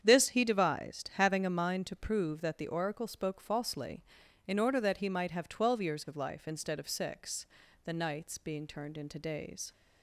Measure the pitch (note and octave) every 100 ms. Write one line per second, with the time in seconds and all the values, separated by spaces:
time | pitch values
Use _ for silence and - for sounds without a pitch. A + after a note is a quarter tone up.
0 | G#3 C4 - B3 A#3 G3 F3 C#3 - -
1 | - - G3 F#3+ F#3 F3 F3 F#3 F#3 F3+
2 | - G#3+ E3 D3+ E3 - D#3 E3 F#3+ G#3
3 | A3+ - F#3+ F#3+ - A3 A#3 - A#2 -
4 | - - - _ - G3 A#3 C4 G#3 F#3+
5 | G3+ F#3 F3+ E3+ D#3+ - A3+ B3 F3 D3+
6 | - C#3+ C3+ D3+ - D#3 - D#3 - -
7 | D#3+ - - - - - - _ - E3
8 | E3 D3 - - - D3+ D3+ - D3 D#3
9 | D3 D3 D#3+ D3+ - - - _ _ _